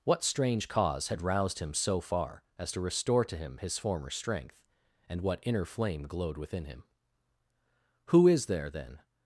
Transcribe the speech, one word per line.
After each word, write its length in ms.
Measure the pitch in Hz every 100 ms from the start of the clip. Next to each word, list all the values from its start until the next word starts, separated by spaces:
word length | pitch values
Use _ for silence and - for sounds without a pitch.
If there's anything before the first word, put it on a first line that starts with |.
What 200 | - -
strange 440 | - - 127 113 -
cause 420 | 113 90 69 -
had 120 | 82
roused 380 | 87 98 95 -
him 160 | 80
so 260 | - - 92
far 420 | - 90 76 - _ -
as 140 | 90
to 100 | 95
restore 420 | 90 - - 123
to 140 | 113 82
him 220 | 78 65
his 180 | 92 -
former 320 | 110 87 67
strength, 580 | - - 95 64 - _ _ _ _ _
and 140 | 90
what 180 | 95 87
inner 220 | 120 113
flame 420 | 85 - 110 76 71
glowed 320 | 85 87 76
within 260 | 76 92
him? 200 | 71 62 - _ _ _ _ _ _ _ _ _ _ _ -
"Who 200 | 170 175
is 200 | 160 -
there 240 | 87 73
then?" 280 | 78 62 65 _ _